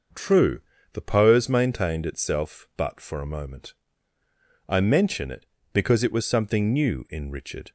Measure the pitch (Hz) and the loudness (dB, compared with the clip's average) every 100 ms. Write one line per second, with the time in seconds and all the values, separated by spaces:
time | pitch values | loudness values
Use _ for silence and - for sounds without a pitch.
0 | _ - - 196 95 60 _ _ _ - | _ -18 2 4 4 0 _ _ _ -14
1 | - 104 107 120 117 123 127 123 87 80 | 0 4 6 6 4 0 0 -2 -4 -2
2 | 80 - - 76 78 - _ - 80 - | -6 -6 -4 -2 -4 -10 _ -8 -8 -8
3 | - 76 73 76 69 69 - _ _ _ | -10 -8 -8 -8 -10 -14 -18 _ _ _
4 | _ _ _ _ _ _ - 95 101 147 | _ _ _ _ _ _ -2 0 4 2
5 | 202 - 67 62 _ _ _ 101 - 117 | 2 -2 -8 -10 _ _ _ -2 2 2
6 | 120 117 - 117 107 107 104 135 143 71 | 2 -2 0 -2 0 -2 0 0 0 -4
7 | - 80 71 69 - 65 - | -8 -10 -8 -10 -12 -14 -14